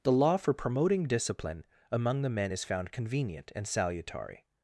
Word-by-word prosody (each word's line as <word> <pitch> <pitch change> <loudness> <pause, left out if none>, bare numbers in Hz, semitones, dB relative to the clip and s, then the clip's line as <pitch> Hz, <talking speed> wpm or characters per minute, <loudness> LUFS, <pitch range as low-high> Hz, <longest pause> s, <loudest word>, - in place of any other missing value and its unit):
The 130 - +5
law 145 +8 +7
for 190 -7 +2
promoting 160 +9 +2
discipline 105 - -1 0.3
among 120 +4 +1
the 135 - +1
men 100 -5 -1
is 95 - -2
found 90 -2 -4
convenient 120 - -4
and 105 0 -6
salutary. 85 -5 -3
120 Hz, 170 wpm, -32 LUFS, 95-140 Hz, 0.3 s, law